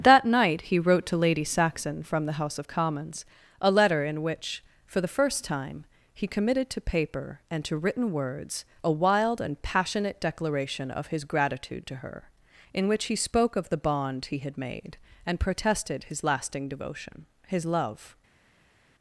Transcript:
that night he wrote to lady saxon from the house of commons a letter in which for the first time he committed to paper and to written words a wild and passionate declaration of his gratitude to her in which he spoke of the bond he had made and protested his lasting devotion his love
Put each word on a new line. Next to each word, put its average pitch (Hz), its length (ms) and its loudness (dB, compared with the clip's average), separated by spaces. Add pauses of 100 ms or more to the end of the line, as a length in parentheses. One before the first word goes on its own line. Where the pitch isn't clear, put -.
that 262 240 10
night 226 360 4
he - 180 2
wrote 175 280 4
to 175 100 0
lady 165 260 4
saxon 156 580 0
from 156 240 -2
the 151 140 -4
house 147 180 -4
of 143 80 -8
commons 160 580 -4 (380)
a 196 80 6
letter 190 340 6
in 151 200 -2
which - 400 -6 (240)
for - 140 -2
the 175 80 -2
first - 340 0
time 143 400 -6 (320)
he - 100 -4
committed 254 460 0
to 202 100 -6
paper - 600 -4 (100)
and 156 140 -4
to 160 120 -2
written 202 360 0
words 147 520 -6 (200)
a 165 60 2
wild 202 500 2
and - 220 -6
passionate 196 580 -2
declaration 143 680 -4
of - 160 -6
his 151 180 -4
gratitude 139 640 -2
to 135 100 -10
her - 280 -12 (500)
in 190 140 2
which 214 180 0
he 214 100 -2
spoke 233 400 2
of 180 140 -4
the 160 80 0
bond 139 480 -2
he 147 100 -6
had 139 220 -8
made 123 400 -10 (260)
and 175 160 -2
protested 190 640 0
his - 180 -8
lasting 139 460 -2
devotion - 560 -10 (220)
his 165 200 -2
love 165 520 -4 (840)